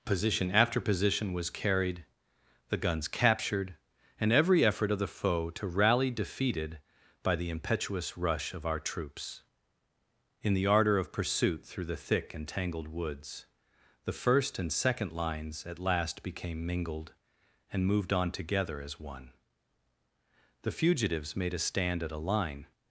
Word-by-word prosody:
Position 100 -3 +1
after 115 +4 +6
position 100 0 +1
was 85 -1 -2
carried, 95 -4 0 0.6
the - - 0
guns 80 -3 -1
captured, 100 -5 +2 0.4
and 110 0 +3
every 160 +6 +7
effort 105 0 +2
of 105 - +1
the 100 - 0
foe 85 -3 -1
to 100 +4 -5
rally 110 +8 +4
defeated 100 -8 -3 0.4
by 90 - +2
the 85 0 -4
impetuous 80 0 -2
rush - - -1
of - - -9
our - - 0
troops. 75 -4 -6 1.0
In 100 -2 +2
the 95 0 +1
ardor 105 0 +6
of 90 -6 -2
pursuit 80 -5 +1
through - - -7
the - - -4
thick - - -1
and 75 -1 -8
tangled 85 -4 -4
woods, 75 -3 -7 0.6
the - - -2
first 130 +2 +2
and 85 -5 -2
second 120 -8 +1
lines 80 -1 -5
at 85 -1 -9
last 90 -3 0
became 85 -1 -6
mingled 85 -2 -4 0.6
and 95 -1 0
moved 100 0 +1
on 90 -2 +2
together 90 -4 -2
as 70 +1 -9
one. 65 -4 -12 1.3
The - - -1
fugitives 100 - +1
made 90 -2 -2
a 90 - -3
stand 90 0 0
at 80 -1 -4
a 75 - -6
line 80 -4 -2
90 Hz, 150 wpm, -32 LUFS, 80-105 Hz, 1.3 s, every